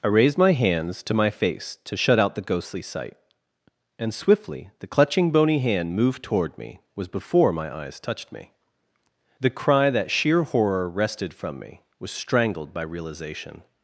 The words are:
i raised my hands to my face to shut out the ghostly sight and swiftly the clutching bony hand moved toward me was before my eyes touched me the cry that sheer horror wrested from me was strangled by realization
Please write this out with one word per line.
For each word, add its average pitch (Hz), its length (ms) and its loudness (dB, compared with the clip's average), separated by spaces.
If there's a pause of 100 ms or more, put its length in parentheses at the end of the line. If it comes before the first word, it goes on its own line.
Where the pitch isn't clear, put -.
i - 40 0
raised 113 300 4
my 185 160 6
hands 90 500 0
to - 100 -4
my 107 160 2
face - 540 -4
to - 120 -8
shut 113 240 2
out 101 160 2
the 107 60 -6
ghostly 90 400 -4
sight - 360 -10 (840)
and 113 140 -4
swiftly 92 640 0
the - 80 -10
clutching 170 420 2
bony 156 300 4
hand 92 360 0
moved 123 280 0
toward 90 340 -2
me 57 220 -14 (160)
was 95 120 -6
before 107 460 2
my 78 180 -6
eyes 69 280 -10
touched - 320 -8
me - 200 -16 (880)
the 123 120 2
cry 139 400 4
that 101 180 0
sheer 160 320 2
horror 98 480 0
wrested 95 460 -4
from 73 240 -8
me - 240 -18 (160)
was - 100 -10
strangled 92 640 -2
by 85 80 -6
realization 80 840 -10 (220)